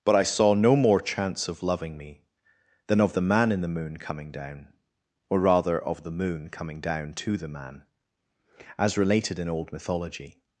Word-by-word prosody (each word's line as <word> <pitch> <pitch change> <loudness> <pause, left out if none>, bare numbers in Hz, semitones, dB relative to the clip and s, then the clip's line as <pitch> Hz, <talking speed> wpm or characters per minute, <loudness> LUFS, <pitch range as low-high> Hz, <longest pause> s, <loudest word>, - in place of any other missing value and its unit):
But 105 - +5
I 100 - +6
saw 105 +2 +4
no 115 +6 +6
more 115 -8 +5
chance 95 -1 -3
of 85 -2 -8
loving 90 -3 -3
me, 75 0 -17 0.7
than 105 0 +3
of 105 -2 +4
the 95 - 0
man 110 +5 +4
in 95 -3 -1
the 85 -1 -4
moon 80 -1 -7
coming 75 -2 -10
down; 70 0 -13 0.6
or 95 - +2
rather 90 -2 +3
of - - -6
the 85 +1 -10
moon 85 -2 -5
coming 80 -2 -10
down 80 -2 -5
to 105 +4 -3
the 80 - -10
man, 70 -2 -13 1.0
as 105 +1 +1
related 105 +1 +2
in 85 -1 -5
old 80 -1 -5
mythology. 85 -2 -7
85 Hz, 185 wpm, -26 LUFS, 80-100 Hz, 1.0 s, I